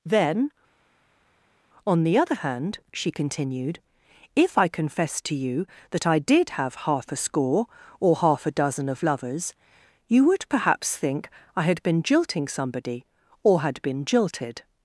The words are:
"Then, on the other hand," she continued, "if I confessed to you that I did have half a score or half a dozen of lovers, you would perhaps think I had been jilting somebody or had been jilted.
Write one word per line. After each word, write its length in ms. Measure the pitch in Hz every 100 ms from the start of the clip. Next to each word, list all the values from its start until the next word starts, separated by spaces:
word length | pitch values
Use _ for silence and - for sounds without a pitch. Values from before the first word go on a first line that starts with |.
"Then, 460 | 165 214 151 190 285 _ _ _ _ _ _ _ _ _ _ _ _ _
on 180 | - 170
the 140 | 165 208
other 180 | 349
hand," 440 | 302 143 123 165 - _
she 200 | - 175
continued, 680 | - 147 - 135 131 131 165 _ _ _ _ _
"if 240 | - 359 -
I 100 | 180
confessed 560 | - 156 - 160 - -
to 100 | 143
you 300 | 131 127 190 - -
that 140 | 175 170
I 120 | 156
did 320 | 147 311 349
have 240 | - 131
half 380 | - - 139 -
a 40 | 139
score 520 | - 156 131 165 233 - - -
or 160 | 185 160
half 300 | 170 143 156
a 60 |
dozen 360 | 143 143 135 139
of 140 | 131
lovers, 520 | 165 139 123 143 - - _ _ _ _ _
you 180 | 240 277
would 200 | 381 -
perhaps 480 | 254 170 - - -
think 340 | 147 139 - - _ -
I 60 |
had 200 | 160 175
been 200 | 175 165
jilting 460 | - 302 339 170 139
somebody 580 | - 135 123 127 120 _ _ _ _
or 180 | 214 175
had 200 | 147 131
been 220 | 143 135
jilted. 600 | 143 240 190 - 117 120 _ _